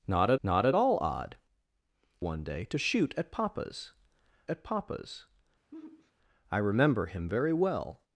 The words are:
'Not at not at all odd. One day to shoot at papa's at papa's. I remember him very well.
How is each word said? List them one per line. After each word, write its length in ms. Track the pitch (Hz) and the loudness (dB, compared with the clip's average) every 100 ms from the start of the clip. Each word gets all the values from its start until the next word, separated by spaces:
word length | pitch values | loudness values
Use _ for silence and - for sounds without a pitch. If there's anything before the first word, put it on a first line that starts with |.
| - | 2
'Not 220 | 90 98 | 4 4
at 100 | 131 | 4
not 220 | 101 90 | 4 4
at 100 | 120 | 4
all 240 | 175 262 220 | 4 4 2
odd. 360 | 80 67 50 - _ _ _ _ _ _ _ _ | 0 -2 -8 -14 _ _ _ _ _ _ _ _
One 240 | 85 80 | -4 -4
day 220 | 76 73 | -6 -6
to 140 | 107 147 | -4 -4
shoot 340 | - 240 160 | 0 2 0
at 160 | - - | -2 -6
papa's 640 | - 220 - - - - _ _ _ _ _ - | -4 -4 -4 -8 -10 -16 _ _ _ _ _ -8
at 160 | 170 | -8
papa's. 640 | - 214 - - - - - _ _ _ _ 320 311 - _ _ _ _ _ | -4 -6 -4 -8 -8 -16 -20 _ _ _ _ -18 -18 -20 _ _ _ _ _
I 80 | 101 | -2
remember 480 | 104 107 147 110 87 | 2 4 4 4 -2
him 220 | 92 85 | -4 -2
very 260 | 117 156 | 0 0
well. 480 | 165 190 123 - - _ | 2 0 0 -6 -12 _